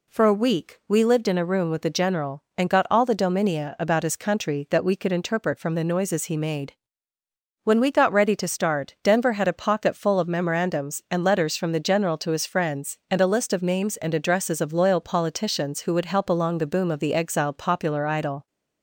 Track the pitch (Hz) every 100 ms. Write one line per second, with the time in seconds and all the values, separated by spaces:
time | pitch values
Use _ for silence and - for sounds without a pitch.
0 | _ - 220 202 254 175 - - _ 214
1 | 226 240 220 180 170 190 170 160 165 156
2 | 180 180 143 139 _ - 180 190 - 220
3 | 254 208 185 185 208 156 147 - 165 160
4 | 160 - - 208 - 143 147 170 185 196
5 | 190 180 - 220 160 - 170 165 165 175
6 | 196 160 - 156 156 151 139 _ _ _
7 | _ _ _ _ _ _ - 226 269 294
8 | 254 202 208 202 180 - 170 147 139 _
9 | 196 226 247 208 185 - - 208 180 -
10 | 202 190 175 170 175 165 180 165 143 -
11 | _ 180 180 196 156 - 170 165 156 196
12 | 190 160 175 160 - 185 170 139 143 -
13 | _ 185 190 214 - 185 180 185 208 -
14 | 165 160 165 185 - 160 151 165 190 180
15 | - 175 165 - 214 - 143 143 - 175
16 | 175 196 196 170 165 170 151 180 180 151
17 | 156 160 165 - 147 143 - 175 165 147
18 | 147 156 151 139 _ _ _ _